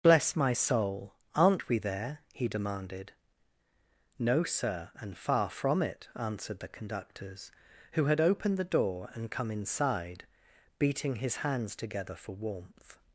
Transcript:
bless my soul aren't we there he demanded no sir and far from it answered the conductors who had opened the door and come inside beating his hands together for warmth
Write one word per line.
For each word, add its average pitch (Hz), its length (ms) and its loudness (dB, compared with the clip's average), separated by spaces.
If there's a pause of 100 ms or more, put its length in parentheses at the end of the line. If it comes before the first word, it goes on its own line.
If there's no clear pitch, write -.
bless 165 320 8
my 135 180 4
soul 101 600 0 (220)
aren't 180 320 4
we 117 100 2
there 104 420 -4 (140)
he 123 140 -2
demanded 98 640 -4 (1040)
no 123 260 4
sir 87 500 -4
and 101 240 -10
far 113 320 0
from 151 320 0
it - 320 -4
answered 107 460 -4
the 110 80 -8
conductors 98 840 -10 (420)
who 156 140 0
had 147 140 2
opened 196 380 2
the 185 80 -2
door 101 480 0
and 113 180 -6
come 113 180 -2
inside 101 760 -2 (520)
beating 143 380 0
his 117 220 -2
hands 127 380 -2
together 101 400 -6
for - 200 -10
warmth 98 600 -8 (160)